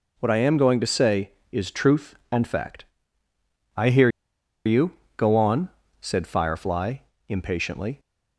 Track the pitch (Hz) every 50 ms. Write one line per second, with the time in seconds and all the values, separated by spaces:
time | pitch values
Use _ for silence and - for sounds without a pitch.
0 | _ _ _ _ - 113 110 110 120 143 160 147 139 127 127 120 120 - - -
1 | 135 113 104 98 98 - _ _ _ _ - 117 95 - _ - - 135 143 151
2 | - - - _ _ _ 123 120 117 - - 85 - - - - - _ _ _
3 | _ _ _ _ _ _ _ _ _ _ _ _ _ _ _ - 110 127 127 135
4 | 131 120 - _ _ _ _ _ _ _ _ _ _ 110 110 120 160 185 - _
5 | _ _ _ - 113 107 110 110 110 104 110 143 185 185 _ _ _ _ _ _
6 | - - - 92 80 - - 92 82 80 80 - - 98 87 87 90 107 135 139
7 | _ _ _ _ _ - 101 95 85 - 92 85 - - - - 95 110 139 _
8 | _ _ _ _ _ _ _